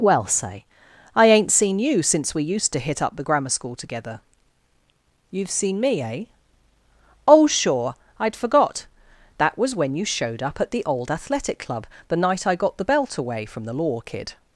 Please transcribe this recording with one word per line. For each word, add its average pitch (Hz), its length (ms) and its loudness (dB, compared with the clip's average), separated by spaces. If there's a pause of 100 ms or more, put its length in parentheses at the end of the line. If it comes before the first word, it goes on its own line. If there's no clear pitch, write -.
Well 165 240 4
say, 98 400 -4 (500)
I 226 120 8
ain't 214 240 6
seen 196 260 2
you 240 240 2
since 147 320 0
we 156 80 -2
used 175 320 -2
to 147 60 -2
hit 143 240 -4
up - 140 -4
the 147 60 -8
grammar 143 260 0
school 123 260 -6
together. 113 460 -12 (1080)
You've 190 220 -6
seen 196 280 -2
me, 233 220 0
eh? 120 220 -6 (1040)
Oh, 311 180 10
sure! 131 480 0 (260)
I'd 220 160 -2
forgot. - 520 0 (500)
That - 220 0
was 254 160 0
when 139 180 0
you 165 100 -4
showed 117 380 -4
up 139 180 -6
at - 120 0
the 240 140 -2
old 127 260 -2
Athletic 240 480 -4
club 117 260 -8 (220)
the 165 100 0
night 185 300 0
I 185 80 2
got 185 220 -2
the 196 60 -6
belt 269 360 0
away 117 260 -4
from 110 200 -12
the 113 80 -8
law 135 280 -2
Kid. - 320 -12 (220)